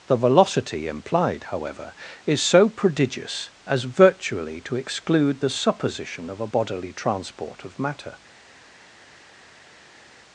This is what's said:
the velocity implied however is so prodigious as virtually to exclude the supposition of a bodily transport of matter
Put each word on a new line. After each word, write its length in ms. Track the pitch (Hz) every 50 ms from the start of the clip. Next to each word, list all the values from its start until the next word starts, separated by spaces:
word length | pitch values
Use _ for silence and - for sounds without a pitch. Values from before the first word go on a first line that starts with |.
| _
the 80 | - 135
velocity 720 | 113 120 123 131 170 190 - - 135 - - - 78 78
implied 580 | 78 76 76 - - 165 170 180 127 82 - -
however 480 | - - 87 78 73 76 - 76 - - - - - - - -
is 160 | - 151 127
so 280 | - - - 175 208 220
prodigious 800 | - - - 190 143 - 139 113 - - - - - - - - - - -
as 160 | - 139 131 117
virtually 760 | 127 123 - 185 190 180 - - - - 92 80 78 80 80
to 140 | - - 123
exclude 680 | 123 - - - - - - 160 160 147 143 143 135
the 80 | - 131
supposition 840 | - - - 233 - - - - - - - - - - 87 82
of 120 | 98 101
a 80 | 113
bodily 460 | 107 - 120 113 - 101 92 90 90
transport 720 | - - - 123 104 95 92 - - - 80 - - - -
of 140 | 95 -
matter 400 | - 131 143 143 - - 85 - - - - - - - - - - - - - - - - - - - - - - - - - - - - - - - - - - - - - - - - - - - -